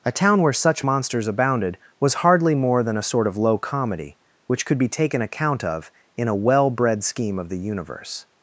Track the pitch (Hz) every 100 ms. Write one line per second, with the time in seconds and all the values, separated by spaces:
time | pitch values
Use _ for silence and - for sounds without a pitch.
0 | 123 - 196 208 160 127 165 156 135 135
1 | 127 123 110 101 131 127 95 87 _ _
2 | 143 - 175 180 165 143 127 123 113 107
3 | - 123 107 98 113 107 - 139 123 87
4 | 73 - _ _ - 127 - 135 123 -
5 | 156 131 110 - 151 135 90 80 - _
6 | _ - 117 101 110 139 139 120 120 107
7 | - - 110 95 87 92 98 101 78 -
8 | - - - _